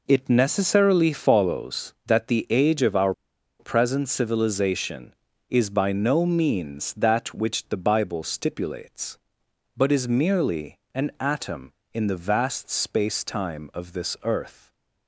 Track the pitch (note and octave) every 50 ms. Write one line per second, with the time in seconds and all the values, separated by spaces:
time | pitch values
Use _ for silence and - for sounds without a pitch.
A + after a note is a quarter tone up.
0 | _ - C#3 B2+ _ - B2 A#2 C3 C#3+ - - F#3+ - - G3+ G3+ G3+ F#3+ F3
1 | E3 E3 C#3+ - - C#3 A#2+ G#2+ F#2+ F2+ D#2 B1 A1+ B1+ - - - - _ _
2 | _ - A2+ A2+ - - A#2+ A2+ - _ A2 B2+ C#3+ D#3 D#3+ D3 C3 A2 F#2+ F#2+
3 | G2 G2 F#2 _ _ _ _ _ _ _ _ _ _ - - A#2 B2 A#2+ C3 C#3+
4 | C#3+ C3 - - B2 G#2+ A#2 A2+ A2+ A2 G2+ F#2+ G2+ F#2+ F#2 - - - D2+ C2
5 | A#1+ - _ _ _ _ _ _ _ _ - B2 A2 G2+ G2 G2+ F#2+ G2 G2 G2+
6 | G#2 A#2 C#3 E3 F3 F3 F3 E3+ E3 D3+ A#2 F#2 D#2+ D2 C#2+ D2 - - - A2
7 | A2+ A2 A2 A#2+ _ - - G2+ A2 A2+ - - - _ G#2+ F#2+ F2 G#2 G#2+ A2+
8 | G#2 F2 F2 D#2+ D#2 - - - - D#3 - - F#2+ D#2+ C#2 A#1 G1+ - _ -
9 | - - - _ _ _ _ _ _ _ _ _ _ _ _ A#2 C#3 C#3 C#3+ C3+
10 | B2+ A#2+ A#2+ B2 D3+ F#3 G3+ F#3 D#3 A2 E2+ D#2 D2+ D2 - _ _ _ _ C3
11 | C#3+ D3 - _ C3 C#3 D3 - - - E2+ C#2 C2 - _ _ _ _ _ A#2
12 | A2 G2+ F#2+ F2 F2 G2 G#2 A2+ B2 C3 - - - - - - - - - A2
13 | G#2 G#2+ - - - - - A2 F#2+ F2 D#2+ D2+ D2+ D2 - F2 F2 F2+ F2 F#2
14 | F2 - - - - A2+ A2+ E2+ C#2 - - - _ _ _ _ _ _ _ _
15 | _